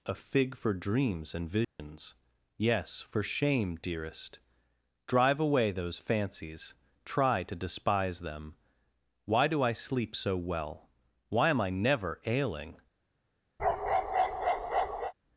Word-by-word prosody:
A - - -2
fig 130 -1 +1
for 115 -3 0
dreams 100 - -1
and 85 0 -4
visions! 75 -7 -4 0.4
Yes, 115 +1 +1
for 105 - -2
shame, 115 -5 +1
dearest! 80 -1 -7 0.7
Drive 130 +3 +5
away 145 -9 +4
those 85 -2 -4
fancies; 100 -8 -3 0.3
try 130 -9 +3
to - - -8
despise 95 +1 0
them. 75 -2 -9 0.7
Why - - +5
do 155 -2 +1
I 120 -2 +4
sleep 115 -2 -2
so 100 -2 0
well? 85 -2 -5 0.4
Why - - +5
am - - +4
I 95 - 0
never 120 +10 +1
ailing? 130 +5 -2
100 Hz, 115 wpm, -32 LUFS, 85-125 Hz, 0.7 s, Drive